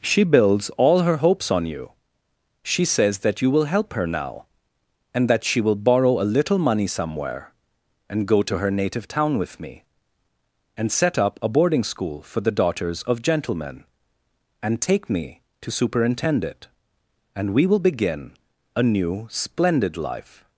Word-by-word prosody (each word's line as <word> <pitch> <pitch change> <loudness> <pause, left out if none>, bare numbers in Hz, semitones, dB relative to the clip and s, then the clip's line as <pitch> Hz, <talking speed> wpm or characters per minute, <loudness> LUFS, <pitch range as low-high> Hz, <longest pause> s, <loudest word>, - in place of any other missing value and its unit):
She 205 - +4
builds 105 - +4
all 180 +2 +6
her 170 -2 +2
hopes 170 +5 +2
on 90 -3 +1
you; 80 - -10 0.7
she 180 - +1
says 100 - +2
that 105 +2 -1
you 130 - +3
will 155 +2 +3
help 205 +7 -1
her 90 - -2
now 85 0 -7 0.7
and 125 0 +1
that 115 -2 +3
she 125 - +1
will 110 -1 +2
borrow 125 +3 +3
a 100 +1 0
little 150 - +2
money 110 - +1
somewhere 80 -4 -6 0.6
and 105 0 -3
go 105 -1 +4
to - - -2
her 100 0 -1
native 100 +3 -3
town 150 -1 0
with - - -6
me - - -14 0.9
and 110 0 -2
set 180 - +2
up 100 0 0
a 110 - -1
boarding 155 +1 +3
school 75 -6 -5
for - - -5
the - - -1
daughters 85 -1 -1
of 120 -1 -2
gentlemen 85 - -3 0.8
and 115 +2 -2
take 195 +7 +1
me 85 - -5 0.2
to - - -10
superintend 120 +5 0
it, - - -9 0.7
and 100 0 -4
we 145 - +4
will 210 +2 +3
begin 110 - -2 0.4
a 120 - +2
new 100 -2 -1
splendid 145 - 0
life. - - -9
115 Hz, 165 wpm, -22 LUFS, 100-155 Hz, 0.9 s, all